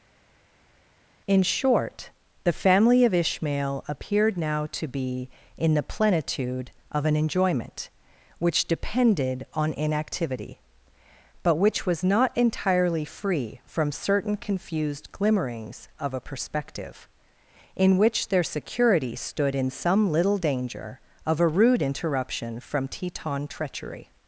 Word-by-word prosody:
In 195 -1 +5
short, 250 +7 +1 0.3
the 175 - +4
family 220 +9 +6
of 230 -6 +3
Ishmael 140 -5 -1
appeared 205 +8 0
now 150 -2 -1
to 160 - -3
be 130 -2 -5 0.3
in 160 0 +2
the 150 -1 +2
plenitude 135 - -1 0.2
of 150 0 -1
an 150 0 +3
enjoyment, 155 -2 0 0.5
which 170 0 +2
depended 165 - +1
on 155 0 0
inactivity, 150 - -3 0.8
but 170 - +4
which 200 +7 +2
was 175 -1 0
not 215 +7 +4
entirely 180 -9 +2
free 140 - -4
from 155 -3 -1
certain 200 +7 0
confused 160 -8 -4
glimmerings 170 - -2
of 140 -2 -4
a 130 - -4
perspective, 145 +3 -8 0.7
in 190 0 +5
which 220 +4 +3
their 185 -3 +3
security 160 - +1
stood 140 -2 -2
in 130 -1 0
some 185 +6 +2
little 180 +6 +3
danger 130 -6 -4 0.2
of 160 +1 0
a 170 - +5
rude 225 +9 +5
interruption 130 -5 -3
from 135 +1 -3
Teton 145 -3 -5
treachery. 155 -2 -8
160 Hz, 120 wpm, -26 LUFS, 140-195 Hz, 0.8 s, family